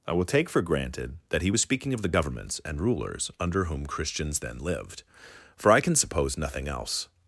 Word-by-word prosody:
I - - -1
will 90 +1 +2
take 145 - +3
for - - +2
granted 65 -6 -3
that 80 - 0
he 95 - +3
was 110 +2 +4
speaking 135 +2 0
of 115 -5 -3
the 95 -1 -1
governments 75 -10 -1
and 75 -1 -7
rulers 120 +5 -1
under 90 +2 0
whom 75 -4 -6
Christians 75 0 -2
then - - -9
lived; - - -6 0.5
for - - +5
I - - +10
can 175 - +1
suppose 70 - +3
nothing 65 - -5
else. 75 -4 -3
85 Hz, 205 wpm, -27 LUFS, 70-105 Hz, 0.5 s, I